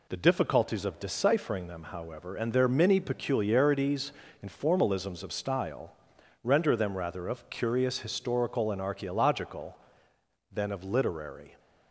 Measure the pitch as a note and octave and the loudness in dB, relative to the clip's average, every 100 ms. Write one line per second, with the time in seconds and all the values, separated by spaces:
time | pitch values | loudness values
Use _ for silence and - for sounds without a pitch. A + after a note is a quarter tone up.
0 | _ F2+ D3+ F3+ D3+ C3 A2 G#2+ G2 E2 | _ 4 4 4 2 2 2 -2 -4 -4
1 | G2 - G3+ A3+ - G2 F2 E2+ D#2+ F2+ | -8 0 2 2 0 -6 -6 -10 -10 -10
2 | E2 D#2 F2 F#2+ A2+ A#2+ B2+ C3 F#3 F#3+ | -10 -10 -10 -4 0 2 4 4 4 4
3 | C#3+ - - C3 G#2 A#2 D3 C#3+ C#3 C#3 | 0 -6 0 0 4 4 4 2 0 -2
4 | - - - - G2+ - D3 F#3 A2+ G2 | -6 -12 -20 -16 -16 -4 0 2 2 2
5 | F#2+ F2 F2+ - - C3 F2+ C2+ D#2+ - | -2 -8 -10 -8 -4 -4 -4 -8 -14 -18
6 | _ _ - _ A#2+ D3 D#3 A2+ G#2 F#2+ | _ _ -20 _ 2 4 4 4 2 0
7 | F2 F#2 F2+ B2+ - - A#2 B2 C3 - | -4 -4 -6 -6 -8 -2 0 2 0 -2
8 | G2+ - - B2 A#2+ B2+ G#2+ F#2+ F#2+ F#2+ | -8 -6 -2 0 0 0 -2 -2 -4 -4
9 | F#2+ G2 C3+ C#3+ F2+ F2 D#2 - _ _ | -4 2 2 0 -6 -8 -12 -16 _ _
10 | _ _ _ _ _ G2+ G2+ G2 F#2+ A#2 | _ _ _ _ _ -4 -4 -4 -2 0
11 | A#2 E2 D2+ C#2+ D2+ - _ _ _ | 0 -2 -10 -12 -18 -20 _ _ _